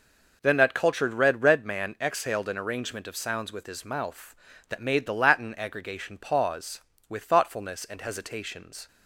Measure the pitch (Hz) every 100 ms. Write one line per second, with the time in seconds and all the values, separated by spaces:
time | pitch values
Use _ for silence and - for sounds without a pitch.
0 | _ _ _ _ 139 143 131 - 165 -
1 | 131 113 135 120 139 156 107 98 98 -
2 | 139 - 131 107 104 98 98 120 120 110
3 | 95 - 117 113 101 104 - 87 107 139
4 | 98 - - - - - _ 107 120 139
5 | 120 107 135 143 113 107 107 104 95 98
6 | - 101 - 147 101 82 - - _ _
7 | _ 107 - 165 - 113 98 90 - 98
8 | 110 98 - 113 101 95 87 - - _